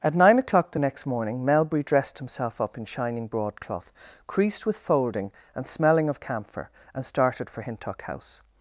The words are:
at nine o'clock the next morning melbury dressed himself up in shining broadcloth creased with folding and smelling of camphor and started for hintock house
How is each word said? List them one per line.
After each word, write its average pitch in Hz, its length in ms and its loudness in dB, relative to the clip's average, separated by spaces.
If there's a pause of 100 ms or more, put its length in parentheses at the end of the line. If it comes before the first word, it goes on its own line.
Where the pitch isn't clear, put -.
at 156 120 0
nine 196 240 8
o'clock 196 320 2
the - 80 -2
next 139 280 -2
morning 123 380 -4
melbury 151 400 2
dressed - 360 2
himself 123 420 -6
up 110 160 -4
in 113 80 -8
shining 120 420 -6
broadcloth 104 640 -6 (360)
creased 208 380 0
with 214 120 -2
folding 113 520 0 (240)
and 131 140 -8
smelling 156 400 2
of 143 140 -4
camphor 104 480 -8 (240)
and 135 120 -8
started 127 440 0
for 110 140 -10
hintock 107 420 -10
house - 400 -10 (180)